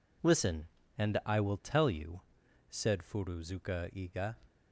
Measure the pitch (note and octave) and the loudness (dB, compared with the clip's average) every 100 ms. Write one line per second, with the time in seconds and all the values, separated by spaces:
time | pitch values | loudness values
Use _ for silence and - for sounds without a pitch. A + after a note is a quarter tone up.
0 | _ _ E3 E3 G2+ D#2+ D#2+ _ _ - | _ _ 4 6 4 -2 -8 _ _ -2
1 | G#2+ G2+ - G#2+ G2+ G2+ - D3 D#3 D#2+ | 0 0 2 2 2 -2 0 2 2 0
2 | D#2 F2 _ _ _ _ _ - A2+ F#2+ | -6 -12 _ _ _ _ _ -2 0 0
3 | - G#2+ F2+ E2+ E2 F#2+ - F2 F2 G2 | -2 -6 -4 -6 -6 -8 -4 -4 -4 -8
4 | F2+ F#2 G2+ A#2 - _ _ | -8 -6 -6 -8 -18 _ _